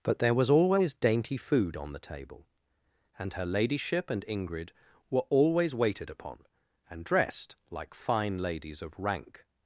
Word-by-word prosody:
But - - 0
there 120 0 +4
was 130 +2 +3
always 180 +2 +6
dainty 115 +2 +1
food 120 - 0
on 70 0 -10
the 70 - -10
table, 70 -2 -14 0.7
and 95 -1 -6
her 90 0 -5
ladyship 130 - -1
and 100 - -4
Ingrid 85 -6 -6 0.4
were 130 0 +1
always 160 +2 +4
waited 115 -4 -1
upon - - -13 0.5
and 85 0 -12
dressed - - 0
like - - -10
fine 105 -3 -1
ladies 80 -4 -6
of - - -12
rank. - - -5
110 Hz, 155 wpm, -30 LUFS, 90-140 Hz, 0.7 s, always